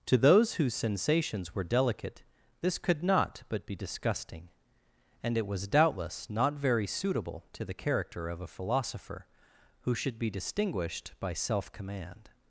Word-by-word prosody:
To 130 - +6
those 185 - +8
whose 135 -8 +2
sensations 110 - 0
were 95 - -1
delicate, 120 +5 0 0.4
this 180 0 +1
could 175 -3 0
not 190 +1 +2
but - - -4
be - - -6
disgusting; 85 +1 -4 0.7
and 120 0 0
it 110 -3 0
was 100 -1 -3
doubtless 100 - +3
not 120 +7 +2
very 125 -7 +1
suitable 195 - -2
to - - -6
the - - -6
character 85 -1 -2
of 85 +1 -6
a 90 - -7
philosopher, 110 - -3 0.5
who 125 - 0
should 115 -1 -3
be 115 - 0
distinguished 100 - -3
by 95 -2 -3
self 90 +3 -1
command. 100 -3 -10
115 Hz, 155 wpm, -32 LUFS, 95-145 Hz, 0.7 s, those